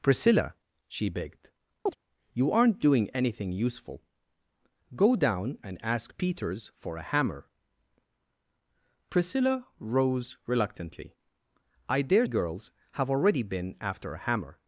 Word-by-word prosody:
"Priscilla," 145 - +5 0.3
she - - -3
begged, - - -9 0.8
"you 130 +4 +2
aren't 230 -1 +5
doing 130 -9 +5
anything 120 -7 -2
useful. 120 +6 -3 0.9
Go 220 +6 +6
down 125 - 0
and 95 -3 -10
ask 115 0 -2
Peters 115 - -3
for 80 - -8
a 80 - -10
hammer." 130 - 0 1.6
Priscilla 260 +8 +1
rose 130 +1 +1
reluctantly. 105 -8 -3 0.7
"I 135 +3 +2
dare 205 - +4
girls 90 - -3 0.2
have 135 -1 -2
already 135 +1 +3
been 95 -3 -6
after - - -6
a - - -9
hammer." - - -3
125 Hz, 115 wpm, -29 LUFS, 105-175 Hz, 1.6 s, Go